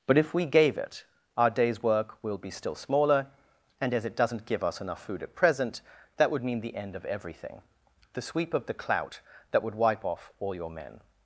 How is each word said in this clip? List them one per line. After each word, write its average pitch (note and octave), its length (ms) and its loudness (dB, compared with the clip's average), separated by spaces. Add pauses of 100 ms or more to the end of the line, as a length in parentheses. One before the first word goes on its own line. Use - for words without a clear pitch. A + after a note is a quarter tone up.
But C3+ 100 8
if D#3 160 2
we F3 120 0
gave D3+ 320 6
it, - 280 -10 (320)
our A#2+ 120 6
day's A#2 320 2
work A2 400 2
will G#2 160 -6
be F#2+ 140 -12
still - 240 -6
smaller, C#3+ 520 2 (520)
and B2+ 140 -2
as A2+ 120 -2
it G#2+ 100 -6
doesn't A2+ 300 0
give G#2+ 180 -2
us F2 180 -2
enough F#2 240 -8
food F#2 180 -6
at - 120 -14
present, C3+ 460 2 (360)
that C#3+ 120 4
would C#3+ 140 -2
mean A#2+ 180 -2
the A2 140 -8
end G2+ 200 -8
of F2+ 100 -10
everything, F#2+ 560 -10 (520)
the B2+ 80 -6
sweep E3 320 -4
of D3 120 -2
the - 80 -8
clout - 480 -4 (300)
that A2+ 120 2
would G#2+ 120 -8
wipe A2 300 0
off E2+ 340 -6
all G2 140 -6
your E2+ 160 -8
men. D#2 300 -14 (260)